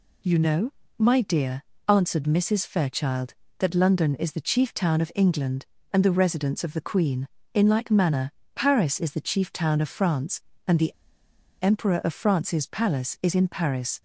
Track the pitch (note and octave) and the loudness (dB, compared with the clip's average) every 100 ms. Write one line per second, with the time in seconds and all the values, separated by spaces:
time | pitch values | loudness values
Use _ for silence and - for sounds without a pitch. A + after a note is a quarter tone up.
0 | _ _ F3+ E3 D#3+ D#3 B3 _ - _ | _ _ 0 2 2 0 -2 _ -20 _
1 | A3 B3+ G#3+ D#3+ C3 C3 _ - - G3+ | 2 2 2 -2 -2 -6 _ -6 2 2
2 | F3+ D#3 C#3+ D#3+ - G#3 - F3+ C#3 - | 2 -2 0 0 0 -4 -2 -2 -2 -2
3 | C#3 C3 B2+ - - _ F#3 F3 F#3 F#3 | -2 -2 -6 -12 -20 _ -2 2 2 2
4 | D#3 C#3 D#3+ D#3 - B3 B3+ - F3 D#3+ | 2 0 -4 -4 -2 0 0 0 0 0
5 | E3 - F#3+ D#3 C3 C3 - _ _ F#3+ | -2 2 2 2 -4 -4 -8 _ _ 0
6 | F#3+ F3+ F#3 D#3+ C#3 C#3+ D#3+ D#3+ - G3 | 2 2 0 0 -4 -4 -6 -6 -2 0
7 | D#3 B2+ C3+ - - G#3 G#3 G#3+ - G#3 | 0 -2 -6 -12 -6 2 2 2 2 2
8 | F3 C#3 C3+ _ _ - C4+ C4+ D3+ - | 2 0 -4 _ _ -2 0 2 0 -2
9 | E3 D3+ - G3 F#3+ - E3 D3+ D3+ - | -4 -4 -4 -2 -2 -2 0 0 -2 -2
10 | F#3+ C#3+ C#3+ - - - - E3+ D#3+ _ | 0 0 -4 -8 -12 -10 0 0 0 _
11 | _ _ _ _ _ _ F#3+ G#3 G#3 F3 | _ _ _ _ _ _ 0 0 0 0
12 | F3 - G#3+ F#3 - D#3+ - - A3 C3+ | -2 -2 0 0 0 -4 -4 -4 -2 -2
13 | B2+ - F3+ F#3 F#3 - D#3+ C3 B2+ - | -4 -4 -2 0 -2 -2 -2 -2 -6 -8